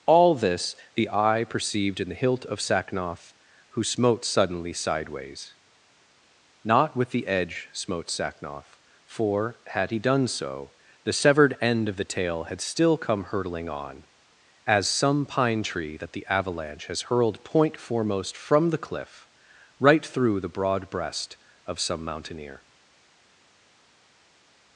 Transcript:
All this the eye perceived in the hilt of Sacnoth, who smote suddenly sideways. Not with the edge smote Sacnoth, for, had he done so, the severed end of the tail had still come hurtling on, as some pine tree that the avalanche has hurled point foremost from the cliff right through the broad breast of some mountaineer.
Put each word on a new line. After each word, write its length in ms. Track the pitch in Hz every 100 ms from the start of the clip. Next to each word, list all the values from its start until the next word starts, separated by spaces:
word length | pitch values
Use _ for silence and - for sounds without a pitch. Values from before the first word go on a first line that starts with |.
All 300 | - 165 175
this 400 | 143 104 90 - - -
the 140 | - 104
eye 360 | 101 107 113 113
perceived 520 | 110 - 104 101 95
in 100 | 90
the 60 |
hilt 300 | 87 127 127
of 140 | - 104
Sacnoth, 760 | - 101 - 98 90 85 - _ _ _ _
who 120 | -
smote 420 | 107 - 123 107
suddenly 480 | - - 95 87 85
sideways. 800 | 85 - 78 76 71 67 71 - _ _ _ _ _ _ _ _ _ _ _
Not 320 | 107 117 156
with 160 | 123 123
the 160 | 123 -
edge 420 | 95 87 - -
smote 360 | - - 87 80
Sacnoth, 680 | - 78 - 80 71 - _ _ _
for, 540 | _ - 107 101 113 117 -
had 240 | 104 92
he 80 | 113
done 280 | 127 135 120
so, 460 | - 71 67 69 _ _ _
the 100 | -
severed 420 | 95 147 143 143 123
end 280 | 117 117 107
of 80 | 95
the 60 |
tail 420 | 95 - 87 82
had 160 | 82 92
still 360 | - - 165 156
come 280 | - 104
hurtling 440 | 90 104 90 85 82
on, 360 | 71 69 67 - _ _ _ _ _ -
as 200 | 104 95
some 380 | - 139 143
pine 380 | 139 - 120 110
tree 340 | 104 90 78 78
that 160 | 87
the 120 | 101 -
avalanche 560 | 98 92 82 76 76 -
has 160 | 87
hurled 400 | - 123 117 95
point 340 | - 160 156 -
foremost 600 | - 117 107 98 92 -
from 320 | - 151 170
the 80 | 156
cliff 500 | - 78 65 - - _ _ - - _
right 260 | 131 156
through 340 | - - 123 98
the 100 | 90
broad 400 | 98 95 95 92
breast 480 | 92 76 - - - _ _
of 140 | - 87
some 240 | - 85
mountaineer. 600 | 82 78 82 80 73 69 _ _ _ _ _ _ _ _ _ _ _ _ _ _ _ _ _ _ _ _ _